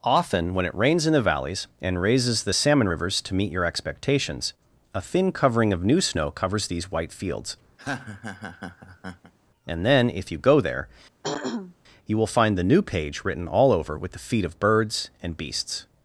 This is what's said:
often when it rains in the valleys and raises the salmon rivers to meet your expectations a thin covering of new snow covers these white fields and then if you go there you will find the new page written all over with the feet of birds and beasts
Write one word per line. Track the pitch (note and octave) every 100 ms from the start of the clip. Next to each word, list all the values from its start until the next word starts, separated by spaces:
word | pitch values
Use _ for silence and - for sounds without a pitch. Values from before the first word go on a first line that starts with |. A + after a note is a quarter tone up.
often | A#2+ D3+ E3+ F#2 F2
when | F#2
it | F2+
rains | - B2 E3+
in | D#3
the | D#3
valleys | F#2+ C#2+ C2+ G2 - _
and | F2+ F2+
raises | G2 B2+ B2 A2
the | -
salmon | - D3 D3 G2+
rivers | E2 F2 -
to | -
meet | F#2+ G2+
your | F2+
expectations | E2+ - D2+ D2 - C#3 - C2+ - - _ _ _
a | G2
thin | - E3+ F#3+
covering | - C#3 A2+ A2
of | F2+
new | F#2+ E3+
snow | - E2+ D2
covers | - F#2+ G#2 -
these | E2+ F2+
white | E2 E2+
fields | - F#2+ A1 - - _ _ - C3+ A#2 G2 A2+ F#2+ G2+ F2+ F#2 F2+ F#2 F#2 F#2+ F2+ - _ _ _ -
and | E2
then | G2+ C#3 A#2+
if | F#2 -
you | D#2+
go | A#2+ D3
there | E2+ B1+ - - - _ - - - A3+ F#3 _ _ _ -
you | G#2+
will | G#2+
find | - A2 F#2+
the |
new | F2+ E3
page | - F2+ D2+ D2+ G2
written | - F2
all | F#2 C3+
over | F#2 D2+ D2+
with | F#2
the | -
feet | - A#2 E2+
of | -
birds | G#2 A2 A2 - - _
and | F2 D#2
beasts | D2+ - - - - _